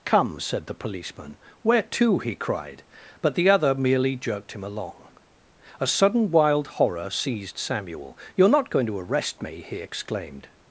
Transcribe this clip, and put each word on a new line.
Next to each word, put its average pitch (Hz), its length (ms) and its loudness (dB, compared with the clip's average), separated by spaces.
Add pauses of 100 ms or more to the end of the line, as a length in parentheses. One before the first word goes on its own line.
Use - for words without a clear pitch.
"Come," 117 340 2
said 80 260 -6
the - 80 -8
policeman. 85 640 -10 (240)
"Where 226 220 4
to?" 226 360 2
he 113 160 -4
cried. 73 480 -6 (380)
But 143 140 0
the 180 140 4
other 156 260 4
merely 131 400 2
jerked 107 380 -6
him 101 100 -8
along. 101 500 -10 (680)
A 131 80 -2
sudden 202 440 2
wild 151 360 4
horror 95 420 0
seized 104 480 -6
Samuel. 85 600 -6 (180)
"You're 190 140 6
not 262 200 2
going 131 180 2
to 104 120 -4
arrest 98 420 -4
me!" 82 200 -8
he 101 160 -10
exclaimed. 85 720 -8 (200)